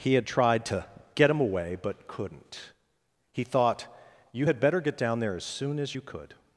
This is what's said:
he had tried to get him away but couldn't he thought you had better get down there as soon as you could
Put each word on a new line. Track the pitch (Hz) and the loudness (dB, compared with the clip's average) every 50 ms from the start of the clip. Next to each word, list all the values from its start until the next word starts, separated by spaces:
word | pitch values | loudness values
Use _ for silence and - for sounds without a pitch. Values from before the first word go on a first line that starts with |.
he | - 135 131 | 4 4 4
had | 127 113 | 4 4
tried | - - 135 123 117 117 113 113 | 2 2 4 4 4 4 2 0
to | - 107 92 - - - - - _ _ | -2 -4 -4 -4 -8 -18 -20 -20 _ _
get | - 147 143 | 4 4 6
him | 151 151 | 6 2
away | 139 107 95 90 85 85 90 92 | 0 0 0 -2 -2 -4 -6 -4
but | - 101 98 - - | -6 -6 -6 -6 -14
couldn't | - - - 104 90 78 69 - _ - - - - _ _ _ _ _ _ _ _ _ _ _ _ _ | -16 -10 -8 -8 -8 -10 -16 -20 _ -18 -18 -18 -20 _ _ _ _ _ _ _ _ _ _ _ _ _
he | - 123 | -6 -6
thought | - - 131 123 120 107 - - - - - - - - _ _ _ | 0 2 2 4 2 2 -2 -8 -18 -20 -20 -20 -20 -20 _ _ _
you | - 120 143 | -6 0 0
had | 165 151 107 | 0 2 2
better | 123 143 165 185 | 2 2 2 2
get | 147 147 - - | -2 -2 -2 0
down | 127 117 117 117 | -2 -2 0 0
there | 113 107 92 | -2 -2 -4
as | 85 - | -4 -8
soon | - - - 139 143 147 147 | -10 -8 -6 -6 -4 -4 -4
as | 143 135 - | -6 -6 -8
you | 135 | -10
could | - - - 82 73 - - _ _ _ _ | -12 -12 -14 -14 -14 -16 -20 _ _ _ _